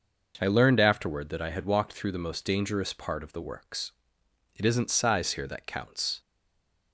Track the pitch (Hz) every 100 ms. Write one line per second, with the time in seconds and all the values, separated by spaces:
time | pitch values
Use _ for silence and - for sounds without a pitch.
0 | _ _ _ - 98 104 131 120 104 104
1 | 92 73 76 80 80 87 90 104 104 -
2 | 101 90 82 78 - 98 101 101 95 -
3 | - 78 78 85 73 57 _ - - _
4 | _ _ _ _ _ - 107 120 - -
5 | 120 101 85 - 69 - - - - -
6 | - - _ _ _ _ _ _ _